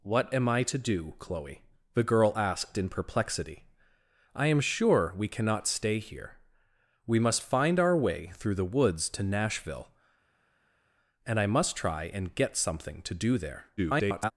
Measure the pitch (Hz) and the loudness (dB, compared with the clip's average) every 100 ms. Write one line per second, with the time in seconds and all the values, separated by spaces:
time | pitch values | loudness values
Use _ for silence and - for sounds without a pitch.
0 | 98 113 127 131 120 120 127 139 120 95 | 2 0 2 0 2 2 0 -2 0 -2
1 | 78 - - 87 71 69 _ _ _ - | -2 -14 -8 -8 -8 -16 _ _ _ -2
2 | 113 113 107 110 101 87 - 107 92 - | 4 4 4 4 -2 -2 -6 -4 -4 -4
3 | - 117 110 - 80 78 - _ _ _ | -2 -2 -2 -4 -8 -12 -20 _ _ _
4 | _ _ _ - 147 147 135 - 226 143 | _ _ _ -2 2 2 2 2 4 4
5 | 82 90 107 - 110 107 - - 110 107 | 4 -2 -4 0 0 0 -2 -2 -2 -2
6 | - - - - _ _ _ _ _ _ | -6 -14 -16 -18 _ _ _ _ _ _
7 | - 113 117 - - 127 151 180 175 175 | 0 4 4 2 0 2 4 4 4 4
8 | 110 82 82 - 107 98 92 127 120 80 | 2 0 -8 -6 -2 0 0 4 4 2
9 | - - 98 101 107 - - 65 - _ | -4 -4 -2 0 -2 -4 -8 -12 -14 _
10 | _ _ _ _ _ _ _ _ _ _ | _ _ _ _ _ _ _ _ _ _
11 | _ _ - 110 101 123 180 - 95 78 | _ _ -2 0 2 2 0 -4 -4 -4
12 | 85 98 92 - 131 - - 80 - 78 | -6 -6 -8 -2 -2 -2 -4 -6 -10 -12
13 | - 85 110 123 76 65 - - 85 147 | -12 -4 0 0 -4 -12 -14 -4 0 0
14 | 101 98 190 | 0 -2 -4